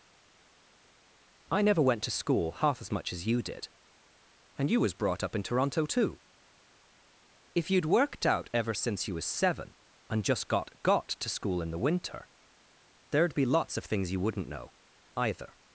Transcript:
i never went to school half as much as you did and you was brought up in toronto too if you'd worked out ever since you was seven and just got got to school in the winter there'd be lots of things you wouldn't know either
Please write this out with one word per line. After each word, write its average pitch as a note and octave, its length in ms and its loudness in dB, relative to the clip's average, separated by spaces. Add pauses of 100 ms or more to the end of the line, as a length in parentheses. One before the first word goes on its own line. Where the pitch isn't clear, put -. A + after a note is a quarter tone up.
(1500)
i G3 120 2
never G3+ 180 6
went B2 220 4
to - 80 -6
school F2 420 0 (100)
half D3 180 0
as A2+ 100 -10
much G2+ 200 -2
as F2+ 160 -6
you A#2 140 2
did - 280 -10 (880)
and C#3+ 100 2
you A3 120 2
was G#2 120 2
brought F#2 300 0
up F#2 120 -4
in G2+ 80 -2
toronto C#3 440 0
too D3+ 340 0 (1400)
if E3+ 160 0
you'd F3+ 160 4
worked A3 400 2
out G#2 260 2
ever A2+ 220 0
since G#2 320 -4
you G2 80 -4
was E2 100 -4
seven - 500 -2 (360)
and A2 140 0
just - 240 0
got G2+ 220 0 (120)
got F#3+ 260 2 (120)
to - 80 -6
school F2+ 340 -2
in E2 80 -4
the F#2 220 0
winter - 360 -6 (840)
there'd D#3 240 2
be C#3 100 4
lots C#3+ 320 0
of A2+ 60 -6
things F#2+ 260 0
you F#2 80 0
wouldn't G2 300 0
know C2 240 -10 (440)
either A#2 400 -4 (180)